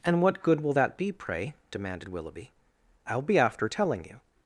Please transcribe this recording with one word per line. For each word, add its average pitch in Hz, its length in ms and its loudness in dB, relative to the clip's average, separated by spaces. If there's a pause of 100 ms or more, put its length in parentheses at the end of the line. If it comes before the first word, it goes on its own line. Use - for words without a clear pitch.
"And 175 200 2
what 185 180 2
good 160 200 4
will 147 120 0
that 135 240 2
be, 196 160 -4
pray?" 98 440 -6 (140)
demanded 95 380 -8
Willoughby. 82 460 -10 (560)
"I'll 113 120 -2
be 156 160 2
after 113 320 4
telling 120 380 -2
you. 92 160 -20 (240)